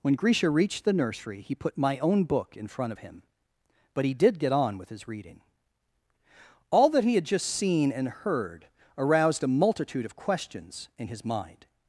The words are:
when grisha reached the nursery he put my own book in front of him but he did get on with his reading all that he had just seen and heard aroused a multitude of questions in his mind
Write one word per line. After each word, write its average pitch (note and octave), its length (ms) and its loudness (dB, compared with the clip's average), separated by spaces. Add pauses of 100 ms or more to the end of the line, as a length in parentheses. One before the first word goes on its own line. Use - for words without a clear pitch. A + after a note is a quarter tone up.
when C#3 140 4
grisha G3 340 2
reached E3 360 0
the G#3 80 2
nursery A2+ 480 -2
he C3+ 140 -6
put - 220 -6
my C#3 220 0
own F#3 240 2
book C3+ 340 -2
in G#2+ 100 -10
front A#2 260 -6
of G2 80 -10
him E2+ 240 -18 (720)
but C3+ 120 0
he C3+ 80 0
did F3 260 4
get C#3 120 0
on B2 260 0
with F2+ 120 -14
his G#2+ 180 -16
reading G2 340 -14 (1300)
all C4 180 6
that C#4+ 140 2
he A#3 120 2
had E3+ 100 2
just F#3+ 220 -2
seen D#3 440 0
and C3 160 -4
heard A2 600 -6 (300)
aroused D#3 460 2
a C3+ 40 0
multitude C#3+ 580 0
of - 100 -14
questions - 840 -6
in A2+ 100 -8
his G#2 180 -12
mind G2+ 400 -8 (220)